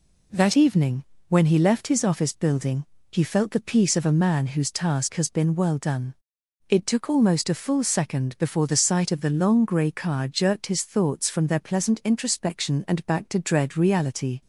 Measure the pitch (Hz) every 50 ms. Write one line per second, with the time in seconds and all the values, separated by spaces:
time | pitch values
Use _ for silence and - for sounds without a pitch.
0 | _ _ _ _ _ _ - 185 185 202 - 285 302 277 - 175 147 135 123 135
1 | - - - - - _ 175 175 170 151 165 160 160 190 226 - - - 285 247
2 | - 196 165 - 160 143 - _ - 156 143 135 139 135 131 139 147 _ - -
3 | - _ - 185 160 - - 196 226 220 - 220 - - - 233 202 160 - 175
4 | 151 160 151 160 180 185 165 143 135 127 135 147 143 - _ - 175 175 147 135
5 | 131 - - - 156 - _ 165 156 160 160 170 185 170 156 143 - 160 139 127
6 | 127 127 - _ _ _ _ _ _ _ _ _ _ _ 196 190 - - 233 233
7 | - - 302 285 233 190 170 156 - - 165 - - - 277 277 240 - - 196
8 | 151 - - 135 131 127 - _ 165 147 - 165 156 143 156 143 - - 185 180
9 | 180 - 175 147 151 151 147 156 180 202 226 233 226 - 175 165 156 156 - -
10 | - 175 147 131 131 135 - - 185 185 208 202 - - 185 165 - - - 220
11 | 185 147 131 - - - - 170 160 151 165 156 _ - 185 190 185 220 226 -
12 | _ 214 233 233 - 240 - - - 175 170 - - - 143 139 - - 175 165
13 | - - 160 165 - _ - 190 170 - 170 151 139 135 - 160 175 185 196 180
14 | 151 135 - - 143 131 127 131 _